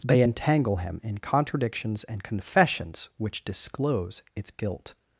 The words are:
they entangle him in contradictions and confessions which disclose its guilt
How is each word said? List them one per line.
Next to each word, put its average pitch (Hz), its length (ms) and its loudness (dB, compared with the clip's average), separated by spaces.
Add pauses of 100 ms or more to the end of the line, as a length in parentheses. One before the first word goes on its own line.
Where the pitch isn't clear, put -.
they 127 180 8
entangle 123 560 2
him 87 240 -6
in 104 160 -4
contradictions 123 840 -2
and 110 200 -10
confessions - 960 0
which 107 260 -4
disclose 107 800 -2 (140)
its 101 140 -6
guilt - 440 -6 (260)